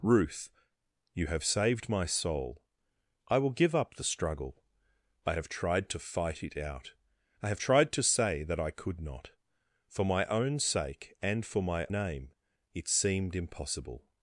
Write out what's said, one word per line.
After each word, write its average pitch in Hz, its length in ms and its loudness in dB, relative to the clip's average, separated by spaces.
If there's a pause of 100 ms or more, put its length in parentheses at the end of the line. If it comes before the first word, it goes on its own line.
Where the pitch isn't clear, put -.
Ruth, 101 460 4 (640)
you 82 140 0
have 80 160 -2
saved 113 440 2
my 98 180 0
soul; 69 580 -4 (640)
I 120 100 4
will 139 140 2
give 165 240 2
up 143 200 0
the - 80 -10
struggle; 71 600 -4 (640)
I 82 100 0
have 82 120 -4
tried 92 420 0
to 85 100 -6
fight - 440 -4
it 76 140 -8
out; 73 360 -8 (480)
I 104 80 -2
have 104 100 -2
tried 147 360 4
to 135 100 0
say 92 400 2
that 80 160 0
I 78 120 0
could 85 300 -6
not; 73 300 -10 (560)
for - 180 -2
my 95 220 2
own 135 320 0
sake, - 600 -2
and 107 240 0
for - 160 0
my 85 280 0
name, 85 420 -4 (420)
it 85 140 -6
seemed 95 480 2
impossible. 76 680 -6 (160)